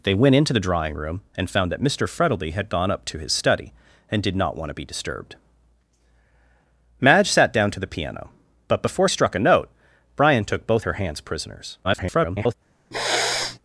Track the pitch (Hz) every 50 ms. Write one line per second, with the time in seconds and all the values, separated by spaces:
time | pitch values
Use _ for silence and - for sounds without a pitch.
0 | _ 101 98 98 127 143 131 139 156 - 131 110 90 92 87 85 78 78 76 76
1 | 76 78 85 92 _ _ _ - - - - 101 92 87 82 - 110 143 - -
2 | 113 87 - - 170 165 117 87 78 80 80 101 95 - - 85 90 98 90 -
3 | _ - - 78 78 60 - - - 139 107 78 - - _ _ _ _ _ _
4 | _ _ 110 107 98 104 90 95 92 78 52 67 80 73 71 - 71 - - -
5 | - - 64 50 50 _ - _ _ _ _ _ _ _ _ _ _ _ _ _
6 | _ _ _ _ _ _ _ _ _ _ _ _ _ _ _ _ _ _ _ _
7 | 120 135 156 190 202 - - 180 139 - - 117 104 101 - 98 95 - - -
8 | 78 64 53 50 - - _ _ _ _ _ _ _ _ 113 101 - 113 - -
9 | 190 180 - - - 104 - 90 113 165 170 98 - - _ _ _ _ _ _
10 | _ _ _ - 139 156 143 113 101 - - 90 - - 113 113 - 92 82 -
11 | 98 82 76 - _ - 87 76 - 52 50 - - - - _ _ 92 98 -
12 | 95 90 - 165 160 - 92 - 104 120 - _ _ _ _ _ _ _ - -
13 | - - - - 762 - - - - - - -